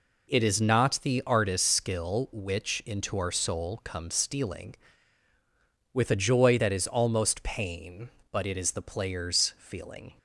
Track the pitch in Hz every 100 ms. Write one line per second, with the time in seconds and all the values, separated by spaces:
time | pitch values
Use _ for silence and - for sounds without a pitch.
0 | _ _ _ 127 110 98 110 113 135 -
1 | 143 127 - 117 101 92 - - - 90
2 | 85 107 135 110 98 98 - - - 101
3 | - 101 90 - - 82 85 110 - -
4 | 85 - - 135 117 82 98 - _ _
5 | _ _ _ _ _ _ _ _ _ 131
6 | 120 107 98 123 127 120 107 98 - 123
7 | 117 113 107 - - - 95 85 82 90
8 | 120 _ _ 104 98 92 90 - - 110
9 | 95 90 87 - - - - 90 - -
10 | - -